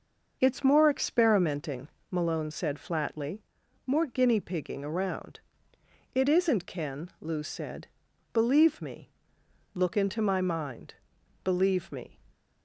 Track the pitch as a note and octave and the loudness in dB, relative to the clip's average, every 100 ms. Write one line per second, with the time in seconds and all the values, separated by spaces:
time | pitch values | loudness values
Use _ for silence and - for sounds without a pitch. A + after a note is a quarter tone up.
0 | _ _ _ _ B3+ - C4 D4 D#4 D4 | _ _ _ _ 0 2 4 6 4 2
1 | - - A3+ G#3 E3+ C#3+ D3 B2+ - _ | -2 2 4 4 2 0 -4 -6 -8 _
2 | _ F3+ E3+ D#3+ D#3 - D#3+ D3 - E3 | _ -2 0 0 -4 -4 -4 -4 -4 -2
3 | D3 - C#3+ G3 _ _ _ _ - C#4+ | -2 -4 -6 -6 _ _ _ _ -2 0
4 | D4+ B3+ B3 A3 - F3 - C3+ C#3+ E3 | 0 2 2 2 0 -6 -4 -8 -4 -2
5 | F#3+ D3 - - _ _ _ _ _ _ | -2 -4 -8 -18 _ _ _ _ _ _
6 | _ B3+ C4 D#4+ F4 A3 - F3+ D3 C3+ | _ 0 2 2 2 -2 -2 -6 -6 -6
7 | F3+ _ D#3+ D#3 D3 - C#3 C#3+ - _ | -10 _ -6 -6 -6 -8 -8 -8 -12 _
8 | _ _ _ A3+ A#3 C#4+ D#4+ - D3+ - | _ _ _ 0 2 4 4 2 -10 -10
9 | - _ _ _ _ _ _ F3 F3+ G3+ | -16 _ _ _ _ _ _ -2 0 2
10 | G3 A3+ G#3 F#3+ F#3 E3 D3 B2 - - | 0 0 0 0 0 -2 -4 -8 -16 -20
11 | _ _ _ _ - F3+ F#3+ F#3 - C3+ | _ _ _ _ -2 2 2 2 -2 -10
12 | - - - _ _ _ | -10 -20 -20 _ _ _